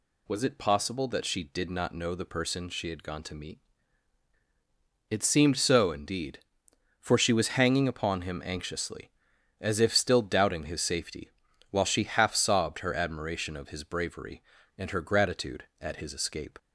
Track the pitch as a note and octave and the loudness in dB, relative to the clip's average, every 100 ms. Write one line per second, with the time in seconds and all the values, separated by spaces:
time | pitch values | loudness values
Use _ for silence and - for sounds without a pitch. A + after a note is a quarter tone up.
0 | _ _ - G#2 C3+ - - G2+ - A#2+ | _ _ -8 -2 -2 -2 2 2 2 -4
1 | C3 G#2 - G2 D#2 - F2 F2+ F2 E2 | -4 -4 -4 -6 -6 -6 -4 -4 -4 -4
2 | E2+ F2+ F2+ E2 E2 F2+ F2 - E2+ D#2+ | -6 -6 -6 -6 -4 -6 -6 -8 -8 -8
3 | - D#2 D#2 D#2 D2+ - _ _ _ _ | -10 -10 -10 -12 -14 -16 _ _ _ _
4 | _ _ _ _ _ _ _ _ _ _ | _ _ _ _ _ _ _ _ _ _
5 | _ G#2+ - D3+ D3 C3 - B2+ F#2+ D2+ | _ -2 2 6 6 6 4 4 4 -2
6 | D2 F#2+ D#2 - _ _ _ _ _ _ | -6 -4 -6 -10 _ _ _ _ _ _
7 | - A#2+ - A2+ A2 - B2+ C3+ C3+ - | 2 4 6 4 4 4 4 6 2 2
8 | G2+ F#2 F2+ F2+ F2+ F2+ - - - - | -2 0 -4 -6 -6 -6 -6 -8 -8 -12
9 | - _ _ _ _ _ G#2 G#2 A#2 - | -18 _ _ _ _ _ -4 4 4 4
10 | - B2 G2+ F#2+ G2 E2+ D2 E2 - E2+ | 4 4 4 2 2 0 -6 -6 -2 -2
11 | - - E2 _ _ _ _ G2 F#2+ - | -4 -16 -18 _ _ _ _ 0 2 0
12 | G#2 - G#2+ - - G2 D#2+ - F#2 E2 | 0 4 4 4 2 2 2 -4 -4 -2
13 | E2+ D#2 D#2+ E2 - D2 C#2 D#2 D2+ F2 | -4 -4 -6 -6 -8 -10 -10 -12 -8 -4
14 | E2+ - - - _ _ _ - F#2+ F#2 | -4 -6 -14 -14 _ _ _ -12 -6 -6
15 | D2+ G2+ G2 - C#2 B1 - _ D2+ D2 | 2 4 4 0 -8 -10 -16 _ -10 -8
16 | D2+ C#2 - E2 C#2+ - _ | -10 -6 -6 -6 -10 -16 _